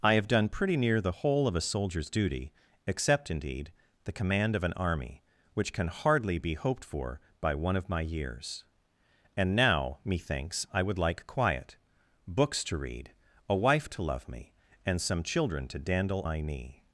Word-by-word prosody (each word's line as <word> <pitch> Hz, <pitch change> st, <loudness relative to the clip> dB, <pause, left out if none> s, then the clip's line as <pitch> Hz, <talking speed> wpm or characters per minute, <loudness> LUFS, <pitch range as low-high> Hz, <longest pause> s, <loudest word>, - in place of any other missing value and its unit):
I 110 Hz, 0 st, +8 dB
have 110 Hz, -1 st, +3 dB
done 110 Hz, -2 st, +5 dB
pretty 190 Hz, -, +1 dB
near 115 Hz, -4 st, +4 dB
the 95 Hz, -4 st, 0 dB
whole 140 Hz, +8 st, +2 dB
of 90 Hz, -, +1 dB
a -, -, +2 dB
soldier's 85 Hz, -2 st, -1 dB
duty, 80 Hz, -10 st, -1 dB, 0.3 s
except, 145 Hz, -4 st, +3 dB
indeed, 75 Hz, -1 st, -5 dB, 0.4 s
the -, -, -6 dB
command 105 Hz, +3 st, +2 dB
of 95 Hz, -, -2 dB
an 90 Hz, -, +1 dB
army, 85 Hz, -9 st, -3 dB, 0.3 s
which -, -, -2 dB
can 85 Hz, -, -1 dB
hardly 105 Hz, -, +3 dB
be 85 Hz, -1 st, -3 dB
hoped 130 Hz, +11 st, -2 dB
for 65 Hz, -5 st, -7 dB, 0.2 s
by 80 Hz, -2 st, +2 dB
one 90 Hz, +6 st, 0 dB
of 95 Hz, +1 st, -3 dB
my 85 Hz, -2 st, 0 dB
years; 75 Hz, -7 st, -6 dB, 0.7 s
and 95 Hz, -1 st, +2 dB
now, 85 Hz, -, +5 dB
methinks, 85 Hz, -3 st, -2 dB
I 95 Hz, -, +3 dB
would 95 Hz, +1 st, -2 dB
like 85 Hz, -1 st, 0 dB
quiet, -, -, 0 dB, 0.5 s
books -, -, +2 dB
to -, -, -2 dB
read, -, -, -9 dB, 0.3 s
a 100 Hz, -, +2 dB
wife 140 Hz, +9 st, +4 dB
to -, -, -7 dB
love 70 Hz, -6 st, -3 dB
me, -, -, -14 dB, 0.3 s
and 90 Hz, -3 st, +1 dB
some 85 Hz, -1 st, +1 dB
children 70 Hz, -4 st, -1 dB
to -, -, -8 dB
dandle 95 Hz, +1 st, 0 dB
my 80 Hz, -2 st, -3 dB
knee. 70 Hz, -4 st, -8 dB
90 Hz, 180 wpm, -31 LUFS, 75-105 Hz, 0.7 s, I